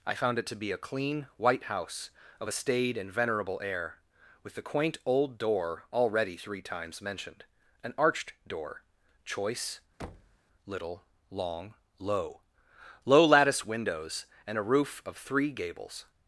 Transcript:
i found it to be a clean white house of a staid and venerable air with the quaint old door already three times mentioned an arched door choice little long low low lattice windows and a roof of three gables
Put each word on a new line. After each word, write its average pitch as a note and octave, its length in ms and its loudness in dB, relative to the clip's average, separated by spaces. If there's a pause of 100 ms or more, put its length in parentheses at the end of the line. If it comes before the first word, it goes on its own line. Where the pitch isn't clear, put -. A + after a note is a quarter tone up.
i G#2 100 0
found B2 240 0
it A2 80 -4
to A#2 80 -6
be G#2 160 -6
a F2+ 60 -2
clean C#3 500 -6 (100)
white B2 280 2
house - 480 -8 (300)
of G#2+ 80 -6
a G#2 60 -6
staid B2 460 0
and F#2+ 160 -8
venerable G#2+ 500 0
air F2+ 360 -6 (440)
with - 140 -12
the A2 60 -8
quaint D3+ 420 0
old C3 340 2
door F#2 540 0
already A2 440 2
three G2+ 240 -10
times E2+ 400 -8
mentioned G2 440 -10 (360)
an A#2+ 160 -10
arched D#3 360 0 (120)
door D#2+ 380 -8 (420)
choice - 540 -4 (880)
little F2 380 -8 (260)
long F#2 460 -6 (240)
low F#2 420 -2 (640)
low C#3+ 220 10
lattice C#3+ 360 8
windows G2+ 600 -4 (220)
and G#2+ 100 -4
a G#2 100 -2
roof C#3 380 2
of F2+ 140 -10
three C#3 320 0
gables F2 560 -8 (200)